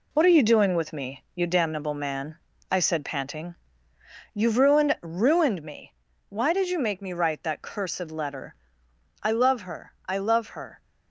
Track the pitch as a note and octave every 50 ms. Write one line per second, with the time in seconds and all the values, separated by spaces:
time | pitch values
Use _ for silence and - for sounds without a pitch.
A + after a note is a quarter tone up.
0 | _ _ _ D4+ E4 F4+ F4 D#4+ A#3 G#3+ A#3 A3 G#3 F#3+ F3+ E3+ D#3 - - D3
1 | C3+ B2+ C#3+ - _ _ _ F3 F3 F3 E3+ F3+ E3 D#3+ D#3 D3+ D3 D3+ D3 C#3+
2 | C#3+ C#3+ C#3 C3+ C#3 D#3 D#3 _ _ _ _ _ _ _ F3+ F#3 F3 - F3 D#3
3 | C#3+ - - C#3+ C3+ C3+ - D#3 D#3+ F3 E3+ _ _ _ _ _ _ _ _ _
4 | _ - - - - _ _ G3+ G#3+ A#3 G#3+ A#3 C4+ C#4+ C#4+ D4+ D4 D4 - -
5 | - D#3+ E3 F3 G#3+ C4+ D#4+ F4 E4 C4 G3+ E3 D3 D#3 C#3+ - D#3+ - _ _
6 | _ _ _ _ _ _ G3+ G#3 B3 D4+ F4 G4 F#4+ F4+ F4+ E4+ B3+ G#3+ G3 -
7 | G3 F#3 F3+ E3+ F3 D#3+ D#3 - - E3 D#3 - - - - G#3+ G3 E3+ - -
8 | F3+ D#3 D#3+ D#3+ D3+ C#3+ C3+ C3+ - D#3+ - _ _ _ _ _ _ _ _ _
9 | _ _ _ _ - A3 A3 A3+ B3 C4 C4 A3+ F#3+ F3+ D#3+ B2 - - _ _
10 | _ - F#3+ G3 G3 G#3+ A3+ A#3 G#3+ - - E3 C#3 A2 G2+ _ _ _ _ _
11 | _ _